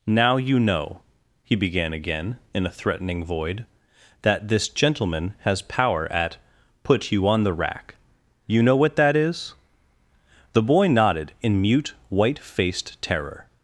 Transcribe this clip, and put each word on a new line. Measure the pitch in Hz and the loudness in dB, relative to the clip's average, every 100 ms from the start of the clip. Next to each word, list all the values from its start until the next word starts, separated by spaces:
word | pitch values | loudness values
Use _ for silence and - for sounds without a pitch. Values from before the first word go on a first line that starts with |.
| - | 0
"Now | 110 120 131 | 2 4 2
you | 131 131 | 2 2
know," | 110 85 76 87 _ _ _ _ | 2 0 -4 -12 _ _ _ _
he | _ | _
began | 110 92 90 82 | -2 0 -2 -4
again | 80 78 78 90 127 _ | -6 -6 -6 -6 -10 _
in | 101 | -4
a | 90 | -4
threatening | - 104 - 90 87 | -4 -6 -4 -6 -6
void, | 85 82 80 101 117 _ _ _ _ _ | -6 -6 -6 -8 -12 _ _ _ _ _
"that | 107 101 104 | 0 0 0
this | 110 - | -2 0
gentleman | - 147 151 98 80 87 - | 0 0 0 -2 -2 -6 -4
has | 110 95 | -4 -4
power | - - 127 85 82 | -4 -2 0 0 -2
at | 87 82 - _ _ _ _ | -4 -4 -8 _ _ _ _
put | - 131 - | 0 0 2
you | 101 95 | 0 2
on | 110 | 2
the | 104 | 0
rack; | 82 78 - - - _ _ _ _ - | -2 -6 -6 -16 -20 _ _ _ _ 0
you | 113 | 2
know | 117 131 | 4 4
what | 151 - | 2 4
that | 147 | 2
is?" | 147 160 170 - - _ _ _ _ _ _ _ _ _ | 2 0 -4 -12 -18 _ _ _ _ _ _ _ _ _
The | 117 | 0
boy | 110 170 196 | 2 2 4
nodded | 117 107 82 78 _ | 4 4 0 -6 _
in | 117 98 | 0 2
mute | 101 131 - - _ | 2 2 -2 -16 _
white | 98 110 147 | 0 0 0
faced | - - 90 - - - | -6 -2 -2 -4 -12 -14
terror. | - 82 71 - - _ | -4 -4 -4 -12 -20 _